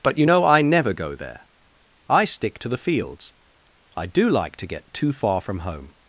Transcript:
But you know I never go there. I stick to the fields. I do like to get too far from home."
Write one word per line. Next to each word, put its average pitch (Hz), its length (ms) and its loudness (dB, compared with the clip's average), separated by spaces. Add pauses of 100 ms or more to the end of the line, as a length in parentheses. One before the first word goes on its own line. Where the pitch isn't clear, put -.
But - 140 2
you 151 80 4
know 180 200 4
I 151 180 6
never 147 320 4
go 73 220 -6
there. 65 260 -14 (680)
I 175 160 2
stick - 360 -4
to - 80 -8
the 123 100 -4
fields. - 560 -6 (600)
I 85 100 -6
do 208 240 2
like 92 280 0
to - 80 -10
get - 280 -14
too 147 180 -2
far 98 300 -2
from 98 180 -8
home." 82 300 -10 (180)